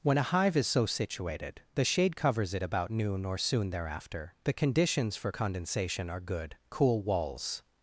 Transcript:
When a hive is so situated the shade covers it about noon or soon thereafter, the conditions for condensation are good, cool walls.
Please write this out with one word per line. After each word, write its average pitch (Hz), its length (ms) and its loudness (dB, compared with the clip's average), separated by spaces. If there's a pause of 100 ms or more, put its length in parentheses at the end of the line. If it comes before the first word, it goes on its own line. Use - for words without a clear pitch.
When 143 140 6
a 139 60 2
hive 180 340 4
is 131 80 4
so 117 220 4
situated 80 720 -4 (140)
the 135 100 2
shade 180 300 2
covers 107 400 0
it 90 80 0
about 90 260 0
noon 104 340 0
or 95 140 -2
soon 104 320 0
thereafter, 82 640 -6 (120)
the 139 80 0
conditions 139 640 2
for - 160 -4
condensation 92 800 -4
are 90 120 -6
good, 87 340 -6 (140)
cool 120 340 2
walls. 82 600 -2 (200)